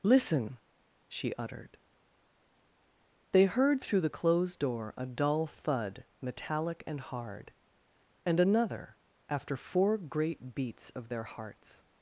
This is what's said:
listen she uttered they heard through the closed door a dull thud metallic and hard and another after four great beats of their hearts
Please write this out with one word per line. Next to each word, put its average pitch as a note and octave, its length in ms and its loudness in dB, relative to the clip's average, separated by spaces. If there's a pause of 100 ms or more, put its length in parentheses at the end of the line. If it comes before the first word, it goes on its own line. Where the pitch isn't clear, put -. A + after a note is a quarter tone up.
listen D#3+ 540 4 (500)
she - 280 -4
uttered A#2 420 -10 (1600)
they F#3+ 120 10
heard C4 360 2
through G3 200 2
the D#3 80 0
closed F3 500 2
door A#2 380 -4
a B2+ 100 -6
dull D3 400 0
thud A#2+ 600 -4 (160)
metallic D#3 640 -4
and D3 140 -6
hard A#2+ 520 -8 (720)
and E3 120 2
another F#3 600 2 (300)
after C#3+ 280 -4
four G3 400 2
great D#3 580 -4
beats B2+ 360 -6
of A#2 180 -10
their A#2 160 -6
hearts - 640 -12 (180)